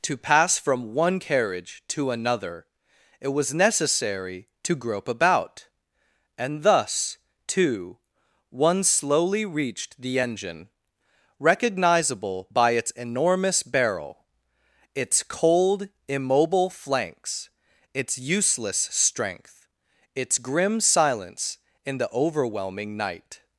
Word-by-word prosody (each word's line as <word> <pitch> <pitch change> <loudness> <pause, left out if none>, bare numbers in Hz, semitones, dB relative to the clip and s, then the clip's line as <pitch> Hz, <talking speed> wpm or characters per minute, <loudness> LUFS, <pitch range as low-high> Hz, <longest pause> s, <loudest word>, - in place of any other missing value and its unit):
To 145 - -3
pass 155 +7 +5
from 120 -3 -3
one 175 +4 +2
carriage 95 - -3
to 140 -4 -2
another 115 -7 -4 0.5
it 135 - -6
was 140 0 -1
necessary 115 - +1 0.2
to 175 - -1
grope 115 -6 -7
about, - - +1 0.7
and 150 +6 -6
thus, 210 - +3 0.3
too, 95 - -1 0.5
one 170 +9 +1
slowly 170 +9 +3
reached 150 - -6
the 130 +1 -1
engine, 100 -8 -5 0.7
recognizable 165 - +2
by 120 -1 +4
its 115 -1 0
enormous 180 +11 +1
barrel, - - -2 0.7
its - - +3
cold, 185 +5 +2 0.2
immobile 145 +8 +2
flanks, 135 -8 -5 0.4
its 130 -1 -3
useless 145 - +1
strength, - - -1 0.5
its 130 0 +1
grim 175 - -1
silence 145 - +2 0.3
in 135 -1 -5
the - - -3
overwhelming 105 - -3
night. 105 - -8
140 Hz, 100 wpm, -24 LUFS, 120-175 Hz, 0.7 s, pass